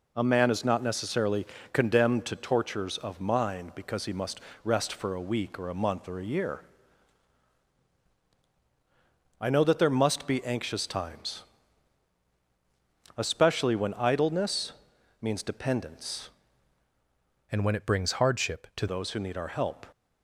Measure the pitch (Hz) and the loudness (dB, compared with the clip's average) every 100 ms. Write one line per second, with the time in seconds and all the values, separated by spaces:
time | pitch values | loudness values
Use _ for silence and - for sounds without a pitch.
0 | _ 117 120 123 123 110 127 117 123 - | _ 0 4 6 4 4 2 2 0 -4
1 | 104 123 107 104 95 - - - 117 117 | -2 0 2 0 -4 -14 -2 2 6 6
2 | 117 120 - 101 - 123 - 110 95 - | 6 2 -2 -8 0 0 0 -6 -6 -6
3 | 107 85 95 120 110 92 87 - - 107 | -8 -6 0 0 0 -4 -10 -14 -6 -6
4 | - 95 92 - - - 110 110 - - | -4 -4 -6 -8 -16 -8 0 0 0 -4
5 | 101 92 90 117 92 - 90 90 104 92 | -4 -4 -2 -2 -2 -6 -6 -2 0 -2
6 | - 92 98 160 160 69 - _ _ _ | -6 -8 -4 -4 -4 -8 -12 _ _ _
7 | _ _ _ _ _ _ _ _ _ _ | _ _ _ _ _ _ _ _ _ _
8 | _ _ _ _ _ _ _ _ _ _ | _ _ _ _ _ _ _ _ _ _
9 | _ _ _ _ 117 139 156 156 160 131 | _ _ _ _ 2 4 4 4 4 6
10 | 139 - - 131 123 120 - 107 - 98 | 4 2 -2 -2 0 -4 -2 -6 -4 -4
11 | 85 73 - - - _ _ _ _ _ | -6 -10 -12 -12 -18 _ _ _ _ _
12 | _ _ _ _ _ _ _ _ _ _ | _ _ _ _ _ _ _ _ _ _
13 | - - 117 - 160 - 127 110 101 101 | -16 -6 -4 4 4 4 0 2 0 2
14 | 120 139 156 170 202 - - - _ _ | 2 2 2 0 -2 -4 -6 -12 _ _
15 | _ _ 113 104 - - 135 123 82 80 | _ _ -4 -2 -4 -4 -2 -2 -4 -12
16 | - - - _ _ _ _ _ _ _ | -10 -10 -12 _ _ _ _ _ _ _
17 | _ _ _ _ _ 104 104 104 - 98 | _ _ _ _ _ 0 0 0 0 0
18 | 90 - 131 127 - 82 - - 98 92 | 0 2 2 2 -4 -6 -12 -6 -4 -4
19 | 92 110 98 92 82 - 104 - - _ | -4 -6 -4 -6 -6 -2 -2 -4 -20 _
20 | _ _ | _ _